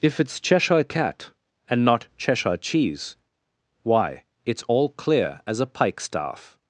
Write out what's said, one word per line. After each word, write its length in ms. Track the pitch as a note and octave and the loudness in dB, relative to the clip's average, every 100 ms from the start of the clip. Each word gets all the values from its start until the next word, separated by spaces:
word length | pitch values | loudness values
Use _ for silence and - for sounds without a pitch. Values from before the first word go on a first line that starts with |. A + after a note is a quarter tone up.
If 180 | D#3 C#3+ | 0 0
it's 200 | C#3+ - | -4 -4
Cheshire 460 | - F3+ - E3 | 2 2 4 2
cat, 480 | C3+ E3 A#2+ - - _ _ _ _ | 2 -2 -4 -4 -20 _ _ _ _
and 140 | A#2+ | 2
not 240 | A#2+ A#2+ - _ | 4 4 0 _
Cheshire 400 | - B2 G2 F2 | -2 0 0 -2
cheese, 640 | - D#3+ A2 C#2+ - - _ _ _ _ _ _ | -2 0 0 -4 -14 -18 _ _ _ _ _ _
why, 440 | A2+ A2+ E2+ C2 _ _ - | 0 2 2 -6 _ _ -6
it's 180 | A2+ - | -6 -2
all 220 | A#2+ C#3+ | 0 0
clear 500 | - - D3 E2 D2+ - | -2 0 0 0 -6 -8
as 140 | A2 | -4
a 40 | |
pikestaff. 920 | C3 - A2 - - D#2+ C#2+ - - _ | -4 0 -2 -2 -8 -6 -8 -10 -20 _